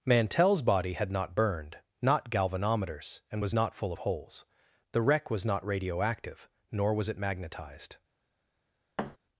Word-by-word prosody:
Mantell's 135 - +5
body 95 -4 +3
had 105 0 -2
not 95 -2 -2
burned, 85 -8 0 0.2
not - - +3
galvanometers, 95 -3 0
and 105 -1 -3
was 105 +1 0
not 110 -1 +2
full 100 -4 -4
of 85 - -6
holes; - - -4 0.5
the 115 - +2
wreck 145 +5 +3
was 110 -2 -1
not 100 -3 0
radioactive, 100 +2 -2 0.2
nor 105 0 +2
was 105 -1 +1
it 110 - -2
magnetized. 90 -7 -6
100 Hz, 140 wpm, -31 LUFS, 95-110 Hz, 0.5 s, Mantell's